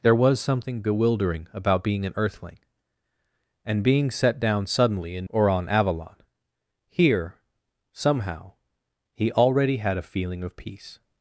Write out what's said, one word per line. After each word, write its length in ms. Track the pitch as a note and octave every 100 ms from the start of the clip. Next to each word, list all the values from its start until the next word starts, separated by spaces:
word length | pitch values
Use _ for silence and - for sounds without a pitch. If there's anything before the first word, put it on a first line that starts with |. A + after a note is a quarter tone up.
There 140 | A#2
was 240 | A#2 B2+ C3
something 420 | - B2+ B2+ A#2+
bewildering 640 | G#2 G#2+ A#2 A2+ F#2+ E2 E2
about 300 | G2+ F#2+ F#2+
being 220 | G#2+ G2+
an 100 | G2 G2+
Earthling 440 | G#2+ - E2+ - _ _ _ _ _ _ _ _ _ _ G#2+
and 180 | G#2
being 260 | A2 C#3 C#3+
set 300 | - B2+ A2+
down 260 | A2+ G#2 G2
suddenly 500 | - B2 G2 E2+ F2+
in 120 | F#2
Or 180 | A2 G2+
on 200 | F#2 F2
Avalon. 480 | G#2+ G2 E2 E2 _ _ _ _ _ _ _ _
Here, 500 | - E3 G2+ E2 - _ _ _ _ _
somehow, 600 | - D3 C#3+ F#2 E2 G2 _ _ _ _ _ _
he 180 | - G#2+
already 460 | - B2+ C3 C#3 C3
had 200 | G#2 F#2
a 40 |
feeling 420 | - G2 F2+ F2+
of 120 | F2+ -
peace. 420 | - G2 - - _ _